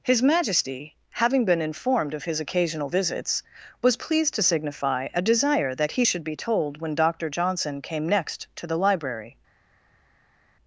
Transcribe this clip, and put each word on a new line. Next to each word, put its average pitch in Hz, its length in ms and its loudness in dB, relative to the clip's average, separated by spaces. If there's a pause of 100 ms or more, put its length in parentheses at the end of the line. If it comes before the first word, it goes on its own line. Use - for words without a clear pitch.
His 240 200 2
Majesty, 196 720 0 (160)
having 240 340 2
been 175 160 4
informed 156 540 0
of 147 80 -8
his 156 160 -2
occasional 156 500 -2
visits, 170 560 -2 (380)
was 240 160 4
pleased 311 380 0
to 208 60 -2
signify 143 720 0
a 180 80 0
desire 220 540 2
that 151 160 0
he 247 140 2
should 175 200 0
be 151 140 -4
told 156 420 0
when 156 160 -2
Doctor 160 360 2
Johnson 170 500 -2
came 156 260 -4
next 175 420 -2 (100)
to 170 100 -10
the 165 80 0
library. 143 600 -2 (1300)